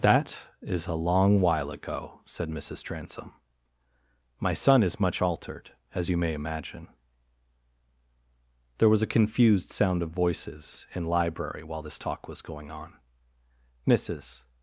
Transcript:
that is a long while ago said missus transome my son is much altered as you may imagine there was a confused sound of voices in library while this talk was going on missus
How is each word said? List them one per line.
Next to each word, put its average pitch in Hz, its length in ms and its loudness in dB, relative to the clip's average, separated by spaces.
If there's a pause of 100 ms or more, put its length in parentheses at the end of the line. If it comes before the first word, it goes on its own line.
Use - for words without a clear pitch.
that - 460 2 (160)
is 87 240 -2
a 85 80 -2
long 95 460 4
while 78 280 2
ago - 560 -8
said - 240 -6
missus 78 320 -8
transome - 540 -10 (1040)
my 92 160 0
son 135 260 6
is 92 180 0
much 92 220 2
altered 85 520 -4 (220)
as 90 160 -2
you 87 80 2
may 82 180 0
imagine 78 520 -8 (1900)
there 110 100 6
was 107 140 4
a - 140 -2
confused 110 540 4
sound 90 320 2
of 82 80 -4
voices 82 840 -4
in 85 120 -4
library 82 580 -2
while 78 180 -8
this 76 160 -12
talk - 300 -8
was 80 140 -12
going 76 280 -12
on 78 260 -14 (880)
missus - 600 -2 (180)